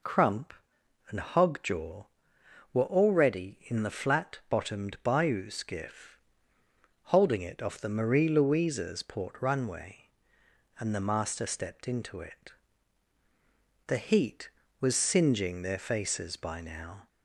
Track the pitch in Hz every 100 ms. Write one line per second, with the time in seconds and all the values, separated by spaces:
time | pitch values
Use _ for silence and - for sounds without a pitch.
0 | - - 139 104 147 - _ _ _ _
1 | - 104 - 165 180 143 - 87 82 82
2 | - _ _ _ - - _ 127 127 185
3 | 214 185 139 98 92 - - 117 107 -
4 | 135 147 - - _ 113 - 104 101 -
5 | - 135 165 107 101 - - 85 80 -
6 | - - _ _ _ _ _ _ _ _
7 | - 180 196 107 87 78 104 - 110 107
8 | 113 135 160 156 139 156 170 131 87 87
9 | - 107 92 - 131 139 117 82 82 -
10 | _ _ _ _ _ _ _ - 110 104
11 | 98 107 104 - 113 - 92 - - 123
12 | 113 92 82 - - _ _ _ _ _
13 | _ _ _ _ _ _ _ _ - 131
14 | - 214 120 _ - _ _ _ 131 127
15 | - 185 156 113 92 90 92 95 - 110
16 | 95 - 87 - - 82 82 80 82 98
17 | - _